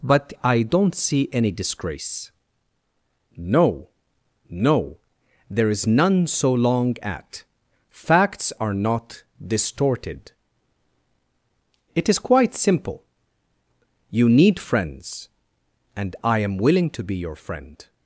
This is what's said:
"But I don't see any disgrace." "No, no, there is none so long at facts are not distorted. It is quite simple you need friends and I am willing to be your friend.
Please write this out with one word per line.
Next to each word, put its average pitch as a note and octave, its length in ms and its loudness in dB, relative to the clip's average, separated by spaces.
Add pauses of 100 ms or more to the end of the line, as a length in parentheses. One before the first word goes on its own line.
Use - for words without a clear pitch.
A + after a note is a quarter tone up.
"But C#3 300 0 (100)
I A#2+ 200 2
don't F3 320 2
see - 360 -2
any A#2 200 0
disgrace." - 800 -8 (1040)
"No, F#2 520 0 (600)
no, G#2 480 0 (520)
there A2 200 2
is G#2 160 -2
none E3+ 420 4
so C3 260 0
long B2 480 0
at - 420 -10 (460)
facts - 720 0
are G#2+ 140 -2
not A2 500 -4 (220)
distorted. A2 880 -2 (1600)
It E3 160 0
is G3+ 100 2
quite B3 360 2
simple - 480 0 (1040)
you A#2+ 180 2
need E3 320 6
friends - 680 -6 (680)
and G2 280 -6
I A2+ 160 0
am G2+ 180 -4
willing D#3+ 340 2
to - 120 -10
be F#2+ 120 -4
your E2+ 200 -8
friend. D2 500 -14 (200)